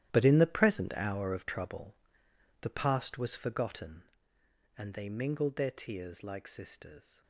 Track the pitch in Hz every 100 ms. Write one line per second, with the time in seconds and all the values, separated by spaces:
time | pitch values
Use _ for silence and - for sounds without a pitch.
0 | _ 120 127 151 165 - 214 - 92 -
1 | 104 98 95 95 - - 90 - 78 _
2 | _ _ _ _ _ _ - - 143 131
3 | - - 120 - 127 110 113 - 80 80
4 | - _ _ _ _ _ _ - 104 98
5 | 101 107 135 147 147 139 135 - - 98
6 | 90 87 101 98 - - 95 - 82 73
7 | - -